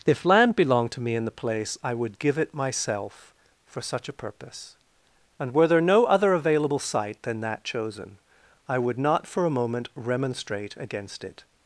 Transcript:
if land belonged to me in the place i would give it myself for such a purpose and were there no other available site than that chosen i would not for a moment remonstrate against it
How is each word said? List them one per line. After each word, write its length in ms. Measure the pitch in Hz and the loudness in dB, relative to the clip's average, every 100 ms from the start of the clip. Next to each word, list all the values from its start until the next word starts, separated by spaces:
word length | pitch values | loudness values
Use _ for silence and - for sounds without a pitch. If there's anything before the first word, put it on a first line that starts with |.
if 200 | - 139 | 2 2
land 300 | 175 202 240 | 6 6 6
belonged 360 | 214 147 123 117 | 4 4 4 2
to 80 | - | -4
me 140 | 117 | -2
in 100 | 117 | -2
the 60 | 113 | -2
place 460 | - 120 110 107 - | -4 -4 -4 -4 -6
i 100 | 131 | -6
would 240 | 117 117 101 | -4 -6 0
give 200 | 147 143 | 0 0
it 140 | 151 | -4
myself 760 | 147 135 - - 104 101 - - _ _ _ _ | -4 -4 -4 -4 -4 -6 -14 -20 _ _ _ _
for 120 | 127 | -12
such 280 | - 123 - | -6 -8 -8
a 40 | |
purpose 640 | - 107 _ 110 - - _ _ _ _ _ _ _ | -12 -14 _ -18 -18 -20 _ _ _ _ _ _ _
and 140 | 135 | 0
were 140 | 135 165 | 4 6
there 140 | 165 | 6
no 240 | 170 202 | 6 4
other 280 | 240 190 202 | 6 4 4
available 460 | 180 156 151 147 139 | 2 2 2 2 -2
site 420 | - 117 104 110 | -2 -4 -4 -6
than 200 | - 113 | -6 -4
that 220 | 110 107 | -6 -6
chosen 540 | - 120 110 104 98 98 _ _ _ _ - | -6 -6 -6 -8 -16 -18 _ _ _ _ -4
i 120 | 127 | -2
would 180 | 123 120 | 0 0
not 300 | 143 160 - | 0 0 -2
for 180 | - | -2
a 60 | 175 | 0
moment 380 | 135 120 120 120 | 0 -2 -4 -6
remonstrate 800 | - 117 123 135 123 - 104 104 - | -8 -4 -2 -2 -4 -8 -8 -8 -12
against 460 | 131 104 101 - | -8 -8 -10 -12
it 200 | 95 - _ _ | -14 -14 _ _